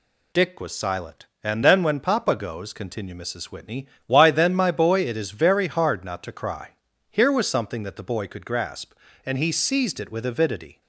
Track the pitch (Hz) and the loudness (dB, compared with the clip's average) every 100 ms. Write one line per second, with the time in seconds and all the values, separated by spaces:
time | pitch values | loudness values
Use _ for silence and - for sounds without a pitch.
0 | _ _ _ 170 180 - 90 - 101 95 | _ _ _ 0 0 -2 -10 -4 -2 -2
1 | 82 - - _ 107 110 135 190 165 143 | -6 -16 -20 _ -4 4 6 6 4 0
2 | 180 220 - 117 98 82 104 - 98 - | 0 0 2 0 -4 -8 -12 -10 -8 -8
3 | 95 90 85 85 - 87 - 123 135 _ | -10 -10 -12 -12 -14 -14 -10 -10 -12 _
4 | - 127 160 147 175 185 185 170 165 190 | 4 8 8 6 2 2 0 2 2 2
5 | 143 110 101 104 165 196 180 165 160 104 | 0 -4 -6 2 2 2 0 0 0 0
6 | 92 87 - - 107 78 - _ _ _ | -6 -10 -10 -8 -6 -6 -12 _ _ _
7 | _ - 262 269 - 127 110 117 101 - | _ 2 2 2 0 -2 -2 -6 -6 -10
8 | 95 113 101 104 92 120 80 - - _ | -6 -4 -4 -10 -6 -4 -4 -8 -16 _
9 | - _ - 131 165 151 - 277 233 - | -20 _ -6 -2 -2 -2 -2 0 -2 -4
10 | - 110 123 117 160 98 73 _ | -8 -4 -4 0 0 0 -10 _